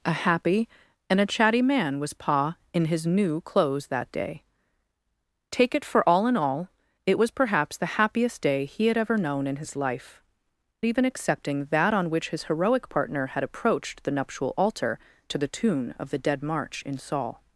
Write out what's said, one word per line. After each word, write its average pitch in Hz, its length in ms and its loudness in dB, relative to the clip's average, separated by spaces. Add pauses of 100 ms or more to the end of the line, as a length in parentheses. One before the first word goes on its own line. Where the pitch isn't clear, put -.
A 165 200 -2
happy 180 440 2 (440)
and 190 100 4
a 202 60 2
chatty 220 340 4
man 214 380 2
was 147 140 -4
Pa 147 420 0 (180)
in 170 120 2
his 160 200 -2
new 170 360 2
clothes 143 460 0
that 123 240 -4
day. - 320 -8 (1080)
Take 247 240 2
it 285 100 0
for - 240 2
all 185 160 4
in 247 100 2
all, 151 340 0 (360)
it 190 140 2
was 233 120 2
perhaps 202 460 0
the - 220 -4
happiest 233 420 0
day 139 240 0
he 214 220 -2
had 226 100 2
ever 226 220 0
known 143 280 0
in 139 120 -4
his 151 180 -12
life; 131 460 -6 (640)
even 233 220 2
excepting 147 640 -2
that 170 240 4
on 180 160 0
which 160 220 -2
his 160 200 -6
heroic 202 380 0
partner 139 380 -2
had 139 160 -4
approached - 600 -2
the 139 80 -2
nuptial 139 460 -4
altar 135 420 -2 (300)
to - 80 -6
the 143 100 -2
tune 143 500 -2
of 143 120 -10
the 147 80 -4
Dead 143 240 -2
March 151 400 -6
in 139 160 -8
Saul. 131 440 -6 (140)